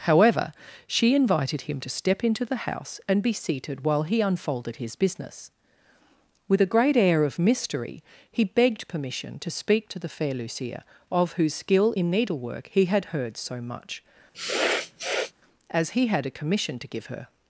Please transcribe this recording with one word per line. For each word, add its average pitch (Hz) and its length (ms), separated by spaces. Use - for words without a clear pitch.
However, 170 500
she 233 260
invited 185 480
him 143 200
to - 80
step - 340
into 226 200
the 233 220
house - 420
and 202 140
be 220 120
seated 135 520
while 151 160
he 175 180
unfolded 160 580
his 117 180
business. - 560
With 196 120
a 190 120
great 262 260
air 175 260
of 143 140
mystery 165 640
he - 140
begged 226 440
permission 131 520
to 175 120
speak - 380
to - 100
the 165 100
fair 143 240
Lucia, 117 500
of 175 220
whose 156 200
skill 196 440
in 175 120
needlework 170 600
he 190 160
had 185 220
heard 123 300
so 123 240
much, - 420
as 165 220
he 247 160
had 165 180
a 135 60
commission 151 480
to - 80
give 113 200
her. 120 200